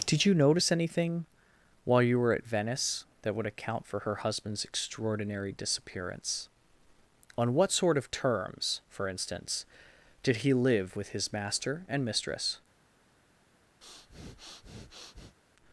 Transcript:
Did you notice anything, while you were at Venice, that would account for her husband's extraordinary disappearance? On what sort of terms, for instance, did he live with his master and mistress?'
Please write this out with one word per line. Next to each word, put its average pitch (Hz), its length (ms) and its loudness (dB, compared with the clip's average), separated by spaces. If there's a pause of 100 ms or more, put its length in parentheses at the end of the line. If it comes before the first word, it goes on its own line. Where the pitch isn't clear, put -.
Did - 200 2
you 202 80 8
notice 156 380 6
anything, 170 540 0 (600)
while 123 160 6
you 123 180 4
were 120 140 4
at - 160 -2
Venice, 113 540 -2 (200)
that 104 120 0
would 107 100 -2
account - 420 -4
for 101 120 -4
her 107 160 -2
husband's 107 500 -2
extraordinary 104 880 -4
disappearance? - 920 -6 (920)
On 120 160 2
what 180 180 4
sort 165 260 4
of - 140 -2
terms, - 720 -2 (100)
for 98 160 -4
instance, - 580 -6 (580)
did 123 140 4
he 135 160 4
live 120 420 2
with 101 140 -6
his - 220 -4
master 107 560 -4
and 135 160 -2
mistress?' - 560 -4 (3250)